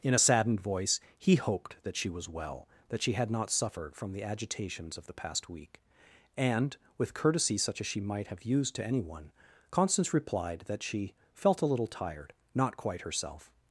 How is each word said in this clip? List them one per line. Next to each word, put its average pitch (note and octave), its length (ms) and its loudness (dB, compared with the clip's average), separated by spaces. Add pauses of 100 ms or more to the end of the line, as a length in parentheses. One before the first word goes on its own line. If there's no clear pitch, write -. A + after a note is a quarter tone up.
In B2+ 140 4
a B2+ 40 6
saddened A2+ 440 6
voice, F#2+ 400 -2 (180)
he F#3+ 160 6
hoped - 480 0
that F#2+ 140 -6
she - 120 -2
was E2+ 200 -6
well, D#2 400 -8 (200)
that A2+ 140 -2
she B2 100 2
had G#2+ 180 0
not A2+ 200 0
suffered E2+ 460 -2
from G2+ 160 -6
the G2+ 100 -6
agitations G#2 760 -6
of E2+ 120 -14
the E2 60 -14
past - 360 -6
week; E2 320 -14 (560)
and, C3 400 2 (220)
with A#2 160 -2
courtesy D#3 420 2
such - 240 -2
as G2+ 60 -4
she - 120 -4
might G2+ 280 -4
have F#2+ 160 -10
used C3 320 0
to G#2 100 -6
anyone, E2 460 -4 (400)
Constance F#3 420 2
replied F2 540 0
that G#2 160 -4
she G2+ 320 -4 (180)
felt G3 300 4
a D3+ 60 2
little A#2+ 180 2
tired, D#2 480 -8 (180)
not B2+ 240 2
quite F#2 240 -4
herself. D2+ 500 -8 (200)